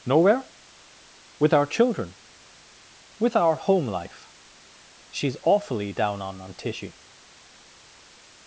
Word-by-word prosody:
"Nowhere?" 190 - +4 0.9
"With 150 +1 +3
our 145 -1 +5
children 235 - 0 1.0
with 235 +2 +1
our 165 -6 +5
home 190 -1 +2
life. 90 -7 -8 0.8
She's 135 -3 -3
awfully 120 - +1
down 100 -1 -2
on 95 0 -10
on 95 -1 -15
Tishy." - - -8
145 Hz, 100 wpm, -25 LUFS, -, 1.0 s, our